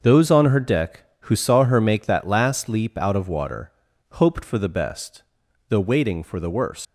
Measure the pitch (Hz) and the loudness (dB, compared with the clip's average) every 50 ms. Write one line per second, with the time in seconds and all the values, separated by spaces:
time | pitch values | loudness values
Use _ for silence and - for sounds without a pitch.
0 | - 120 131 151 165 156 165 151 151 139 135 139 127 120 107 82 82 - - - | 6 6 6 6 6 6 4 4 4 4 2 0 0 0 -2 -2 -2 -4 -8 -20
1 | _ _ _ _ - - 110 - - - 120 127 135 123 127 117 110 110 107 104 | _ _ _ _ -2 -2 -2 -2 2 2 2 4 4 4 2 2 2 2 0 0
2 | - - 98 82 - 90 104 110 120 131 131 - - - 113 110 110 - _ - | 0 -2 -2 -2 0 -2 0 0 0 0 -2 -4 -6 -4 -4 -4 -4 -4 _ -4
3 | 87 101 98 98 92 90 85 76 71 69 62 55 - - _ _ _ _ _ _ | -2 -2 -2 -2 -2 -4 -4 -6 -4 -6 -8 -10 -12 -16 _ _ _ _ _ _
4 | _ _ - - 170 170 170 - - - - 110 98 90 80 92 76 57 - - | _ _ -2 0 0 2 2 -2 -10 -6 -4 -4 -4 -4 -4 -4 -6 -6 -8 -14
5 | - - _ - _ _ _ _ _ _ _ _ _ _ 110 104 95 98 123 151 | -16 -18 _ -20 _ _ _ _ _ _ _ _ _ _ -2 -2 0 0 0 0
6 | 143 110 87 82 85 - - 90 80 85 87 120 123 - - - - _ | 0 -2 -4 -6 -8 -8 -10 -8 -6 -4 -4 -4 -6 -6 -8 -14 -18 _